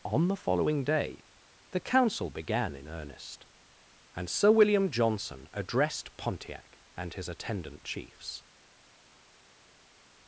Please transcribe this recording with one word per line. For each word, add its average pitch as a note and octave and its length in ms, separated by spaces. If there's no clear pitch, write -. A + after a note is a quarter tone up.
On B2 260
the G3 60
following D#3+ 480
day, B2 420
the - 80
council A#3 520
began F#2+ 440
in C#2 120
earnest, D2+ 580
and F#2 120
Sir - 220
William G#3 400
Johnson A2 640
addressed B2 640
Pontiac - 640
and F2 160
his F2 160
attendant F2 540
chiefs. - 600